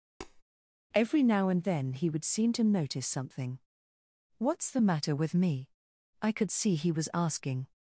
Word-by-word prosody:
Every 235 +7 +3
now 200 -5 +4
and 180 -2 +1
then 140 -9 -2
he 165 +6 -1
would 155 0 -3
seem 225 +2 +3
to 235 -1 +1
notice 150 - 0
something. 130 -2 -5 0.8
'What's 300 +9 0
the 255 - +1
matter 160 -8 +2
with 160 +2 -2
me?' 160 -7 +1 0.5
I 215 0 +2
could 220 -4 -1
see 210 -6 +3
he 170 +3 0
was 160 -1 -2
asking. 145 -6 -2
170 Hz, 160 wpm, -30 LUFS, 145-215 Hz, 0.8 s, now